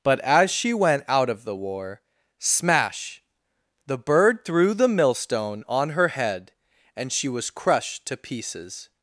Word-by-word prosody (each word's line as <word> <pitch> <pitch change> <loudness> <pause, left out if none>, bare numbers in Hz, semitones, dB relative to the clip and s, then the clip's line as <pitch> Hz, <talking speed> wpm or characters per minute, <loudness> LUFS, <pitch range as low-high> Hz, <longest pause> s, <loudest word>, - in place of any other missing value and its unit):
But 135 -1 +3
as 185 0 +5
she 235 +3 0
went 165 -10 +2
out 130 -2 +2
of 115 -1 -6
the 110 - -8
war 95 0 -9 0.4
smash! - - +1 0.6
the 135 -2 -5
bird 185 - +3
threw 175 +4 +2
the 255 +3 +3
millstone 110 - -1
on 135 +4 -1
her 175 +3 +2
head, 95 - -5 0.4
and 130 +1 -8
she 140 - 0
was 120 -3 -5
crushed - - -2
to - - -6
pieces. - - -11
135 Hz, 155 wpm, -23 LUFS, 115-175 Hz, 0.6 s, as